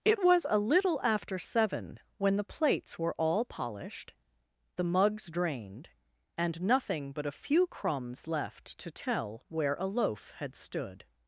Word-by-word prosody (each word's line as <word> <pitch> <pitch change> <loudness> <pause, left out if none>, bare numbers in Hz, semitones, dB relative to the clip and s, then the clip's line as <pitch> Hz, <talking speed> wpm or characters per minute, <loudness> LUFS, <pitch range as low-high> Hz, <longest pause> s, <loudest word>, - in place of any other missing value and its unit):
It 435 -2 +4
was 360 -1 +7
a 210 - +5
little 315 - +4
after 210 -3 +1
seven 220 +2 0 0.2
when 200 0 +3
the 205 0 -3
plates 305 -3 +1
were 165 0 -1
all 160 +7 +2
polished, 105 - -8 0.6
the 180 - 0
mugs 195 +3 +2
drained, 150 - -4 0.5
and 170 0 -1
nothing 190 - +1
but 150 +1 -4
a 145 - -3
few 335 - +3
crumbs 135 - -3
left 160 -2 -5
to - - -8
tell 110 +1 -3
where 150 -3 0
a 190 - -2
loaf 195 - -1
had - - -7
stood. - - -5
185 Hz, 155 wpm, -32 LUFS, 150-225 Hz, 0.6 s, was